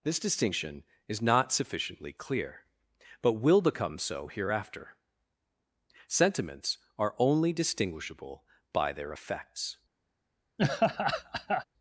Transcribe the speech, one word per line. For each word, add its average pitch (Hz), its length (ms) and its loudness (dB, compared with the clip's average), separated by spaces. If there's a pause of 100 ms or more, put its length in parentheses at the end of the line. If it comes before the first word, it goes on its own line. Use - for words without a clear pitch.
This 156 160 -2
distinction 82 640 -2 (240)
is 107 140 -4
not 120 300 4
sufficiently - 600 -4
clear, 76 540 -6 (560)
but 120 120 4
will 147 280 6
become 104 380 0
so 73 280 -6
hereafter: - 720 -4 (1080)
sentiments 98 720 0 (180)
are 104 220 0
only 156 340 4
distinguishable 80 880 -4 (300)
by 73 200 2
their 73 200 -6
effects. - 680 -10 (2000)